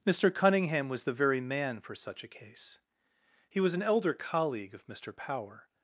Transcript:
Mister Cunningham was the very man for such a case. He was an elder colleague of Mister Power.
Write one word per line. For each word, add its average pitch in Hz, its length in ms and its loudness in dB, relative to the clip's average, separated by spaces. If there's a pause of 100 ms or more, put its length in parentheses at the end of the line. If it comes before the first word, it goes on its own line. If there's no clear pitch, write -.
Mister 190 280 4
Cunningham 180 580 2
was 127 140 -4
the 135 100 -2
very 135 300 2
man 131 400 -4
for - 120 -14
such - 300 -10
a 110 40 -16
case. - 500 -14 (720)
He 196 100 -2
was 185 140 4
an 180 80 -2
elder 208 320 2
colleague 120 600 -2
of - 140 -20
Mister 107 240 -12
Power. 113 580 -8 (140)